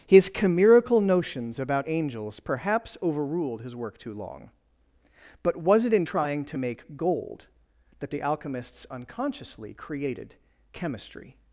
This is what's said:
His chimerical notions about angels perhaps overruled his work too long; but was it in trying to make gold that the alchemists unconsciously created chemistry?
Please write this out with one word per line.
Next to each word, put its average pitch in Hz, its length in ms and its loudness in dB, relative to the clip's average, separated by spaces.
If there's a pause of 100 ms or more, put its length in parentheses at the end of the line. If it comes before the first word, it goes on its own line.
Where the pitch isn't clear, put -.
His 190 240 10
chimerical 220 720 6
notions 147 580 0
about 139 280 -2
angels 131 520 -4
perhaps 196 640 -4
overruled 147 600 -2
his 120 140 -12
work 117 220 -10
too 110 160 -12
long; 90 380 -12 (920)
but 175 140 0
was 196 280 4
it 226 80 2
in 190 120 2
trying 147 420 -2
to 143 140 -8
make 131 420 -6
gold 156 500 -4 (520)
that 139 100 -8
the 147 120 -6
alchemists 143 680 -6
unconsciously 123 840 -10
created 139 640 -8 (360)
chemistry? - 680 -10 (160)